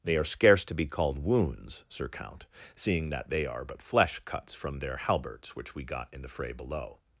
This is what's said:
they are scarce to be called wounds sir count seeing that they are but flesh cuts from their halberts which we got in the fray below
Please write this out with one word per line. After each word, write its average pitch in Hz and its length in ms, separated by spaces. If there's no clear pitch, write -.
they 82 120
are 76 80
scarce 101 420
to - 80
be 80 140
called 69 320
wounds 73 680
sir - 200
count - 400
seeing 82 360
that 64 180
they 78 160
are 62 180
but 71 200
flesh 107 360
cuts - 340
from 71 260
their 65 180
halberts 64 580
which 60 200
we 71 80
got 62 280
in 65 120
the 65 40
fray 62 260
below 64 480